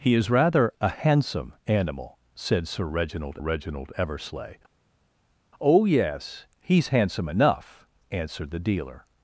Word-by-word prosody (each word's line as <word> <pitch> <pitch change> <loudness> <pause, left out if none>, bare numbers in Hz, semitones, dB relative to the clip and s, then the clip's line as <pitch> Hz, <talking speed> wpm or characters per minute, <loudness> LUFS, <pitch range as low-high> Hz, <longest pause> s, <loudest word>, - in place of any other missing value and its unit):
"He 125 -4 +5
is 115 +1 +1
rather 130 -1 +4
a 105 - +3
handsome 145 +3 +1
animal," 95 - -2 0.2
said 85 +6 -1
Sir 100 - -4
Reginald 80 -2 -5
Reginald 75 -2 -6
Eversleigh. - - -6 1.0
"Oh, 170 +9 +6
yes, 155 -9 0
he's 175 -7 +3
handsome 100 - +1
enough," - - +1 0.2
answered 75 - -6
the 85 - -7
dealer. 85 -9 -4
100 Hz, 125 wpm, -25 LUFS, 80-130 Hz, 1.0 s, Oh